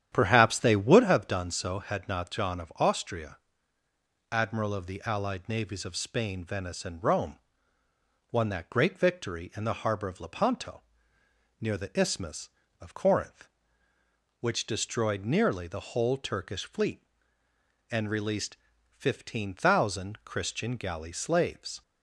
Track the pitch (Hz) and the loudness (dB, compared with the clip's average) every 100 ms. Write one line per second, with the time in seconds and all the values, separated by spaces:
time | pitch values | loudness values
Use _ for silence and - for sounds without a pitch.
0 | _ - 98 120 113 - 123 104 107 202 | _ 0 6 8 8 6 4 4 8 8
1 | 214 143 - 95 90 - 92 98 - 101 | 8 2 2 -4 -4 -4 -4 -6 -4 -6
2 | - 92 90 - 98 90 82 - 160 208 | -2 -4 -4 -4 -4 -4 -8 0 0 0
3 | - 90 73 - _ _ _ _ _ _ | -6 -10 -12 -16 _ _ _ _ _ _
4 | _ _ _ 113 110 113 104 101 90 98 | _ _ _ 0 0 0 -2 -2 -6 -6
5 | - 104 101 95 - 113 107 98 95 - | -4 -2 -2 -6 -4 -4 -4 -6 -8 -8
6 | - 127 110 92 87 101 90 85 92 85 | -4 -4 -4 -6 -6 -6 -6 -8 -10 -4
7 | 117 180 92 - _ _ _ _ _ _ | 0 0 -2 -10 _ _ _ _ _ _
8 | _ _ _ 120 110 92 - 120 170 - | _ _ _ 0 0 -2 -2 2 2 4
9 | 180 180 - 85 90 - 110 98 113 104 | 2 2 -8 -8 -8 -4 -4 0 0 0
10 | 95 87 85 - 220 247 - - _ _ | -4 -8 -12 0 2 2 -8 -14 _ _
11 | _ _ _ _ _ _ 110 101 98 - | _ _ _ _ _ _ -4 -2 -2 0
12 | 190 - 82 - - _ _ _ 87 - | 0 -2 -8 -10 -16 _ _ _ -18 0
13 | 190 165 - _ - _ _ _ _ _ | 4 4 2 _ -20 _ _ _ _ _
14 | _ _ _ _ 120 113 - 104 - - | _ _ _ _ -2 -2 -4 -4 -4 0
15 | 110 101 104 175 220 98 87 98 - 123 | 0 0 0 2 2 0 -6 -10 -4 0
16 | 120 135 - 104 - 98 - - 208 - | 0 0 -2 -6 -4 -10 -8 -2 -2 -2
17 | _ _ _ _ _ _ _ _ _ 113 | _ _ _ _ _ _ _ _ _ -2
18 | 107 107 107 104 - - _ _ _ _ | 0 -2 -2 -4 -6 -12 _ _ _ _
19 | - - - 117 101 90 170 190 113 95 | -2 -2 -8 -6 -6 0 2 4 2 -2
20 | 95 113 - 104 87 - 110 120 95 82 | -8 -12 -8 -6 -4 -4 -6 -4 -6 -6
21 | 82 - - 170 120 - - - _ _ | -8 -8 0 0 0 -4 -12 -12 _ _